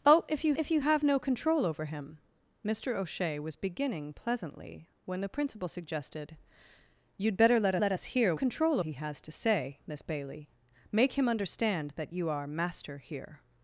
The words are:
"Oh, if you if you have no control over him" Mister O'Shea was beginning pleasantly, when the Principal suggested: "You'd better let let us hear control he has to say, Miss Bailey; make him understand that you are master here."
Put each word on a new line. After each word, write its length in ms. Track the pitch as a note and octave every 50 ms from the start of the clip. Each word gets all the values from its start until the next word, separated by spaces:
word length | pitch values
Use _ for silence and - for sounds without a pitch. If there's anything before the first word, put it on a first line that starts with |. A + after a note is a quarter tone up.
| _
"Oh, 220 | D4 D4+ E4+ -
if 160 | - D#4+ - -
you 120 | D#4 C#4+
if 160 | E4 D4+ -
you 120 | E4 D4+
have 220 | C4 D4 D#4 D4 D4
no 140 | C#4+ C#4 C4+
control 440 | - C#4 B3+ - - D#4+ E4 D#4+ A3+
over 200 | E3+ D#3 - D#3
him" 340 | C#3+ D#3 D3 C#3+ C3+ D#3+ - _ _ _ _ _ _ _ _
Mister 340 | - G3+ A3 - - C4+ A3+
O'Shea 420 | - F#3 E3 - - F#3 E3 D3+ D3
was 160 | D3 D#3 D3+
beginning 580 | _ - F#3+ F3 - C#4 C#4 G#3 D#3 D3 D3
pleasantly, 760 | D3 - - A#3 A#3+ A#3 F#3 D3 - - - - - D#3+ D#3+ _ _ _ _
when 160 | - F#3 F#3
the 80 | G3 G3
Principal 400 | - - D4 C#4 - G#3 F#3+ E3+
suggested: 680 | - F3+ E3+ - E3+ D3+ D3 - - D#3 D3 - D#3 - - _ _ - - - - - _ _ _ _ _ _ _
"You'd 200 | - G3 A3 F#3+
better 240 | F3+ A3+ A3+ A#3+ A3+
let 160 | G#3 F#3+ F#3+ F#3
let 160 | G#3 G3
us 180 | F#3+ F3+ - -
hear 240 | - B3+ A#3 F#3+ D#3+
control 440 | D3+ C4+ B3 - - D#4 D#4+ D#4 G#3+ E3
he 80 | D#3
has 300 | C#3+ B2+ D3+ D3+ D3 -
to 100 | - -
say, 480 | - - - A3+ G#3+ D#3+ B2+ C#3 C#3 _ _
Miss 140 | - D3+ D3
Bailey; 480 | - - D#3+ D3 C#3+ C3+ C#3+ D#3 D3 _ _ _ _ _ _ - _ -
make 220 | - G#3+ B3+ C4+ -
him 160 | C#4+ C4+ A#3+
understand 640 | A#3 G#3+ G3+ - - - A3+ A3 G3 D#3+ D3 D3 -
that 160 | - D#3 -
you 180 | E3 F3+ E3+ D#3+
are 160 | D3+ D3 C#3+
master 520 | C#3+ D3 D#3+ E3+ F3+ E3+ - - - C#3+
here." 440 | C#3+ - - D#3+ C3 C3+ - D3 - _ _ _ _